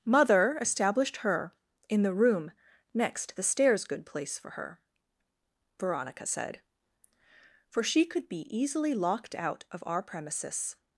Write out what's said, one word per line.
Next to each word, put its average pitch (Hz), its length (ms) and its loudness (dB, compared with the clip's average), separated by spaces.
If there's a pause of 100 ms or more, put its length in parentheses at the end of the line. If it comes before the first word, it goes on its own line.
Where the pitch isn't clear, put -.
Mother 240 560 6
established 220 580 0
her 170 360 -2 (340)
in 214 140 2
the 196 120 2
room 190 380 2 (420)
next - 420 -4
the 180 80 -6
stairs 254 400 4
good 156 220 -8
place - 340 -8
for - 120 -14
her, - 300 -12 (1000)
Veronica 147 460 -4
said, - 360 -6 (1080)
for 226 140 -2
she 311 220 4
could 339 220 -6
be 165 280 -8
easily 285 380 -2
locked 202 420 -2
out - 360 -6
of 175 140 -12
our 170 180 -4
premises. - 760 -10 (220)